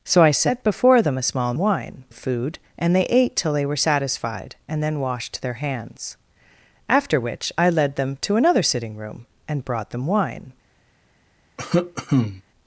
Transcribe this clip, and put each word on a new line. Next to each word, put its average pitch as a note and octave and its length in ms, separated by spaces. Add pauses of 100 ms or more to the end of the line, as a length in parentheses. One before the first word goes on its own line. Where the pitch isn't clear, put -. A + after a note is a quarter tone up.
So F3 200
I D#3 80
set D3+ 320
before B3 380
them D3 160
a B2+ 60
small B2 340
wine C3+ 500
of - 80
food B2+ 440 (180)
and E3+ 180
they F#3 100
ate B3 300
till D#3 160
they D3 140
were C#3+ 100
satisfied C3+ 800 (120)
and D3+ 140
then D3+ 180
washed B2+ 420
their B2+ 120
hands; B2 640 (720)
after A#3 320
which - 360
I F3 120
led D3+ 280
them C3+ 260
to G3+ 140
another C#4+ 260
sitting A2 340
room G#2+ 280 (240)
and D3 160
brought A2+ 260
them B2 160
wine. C3 460 (2250)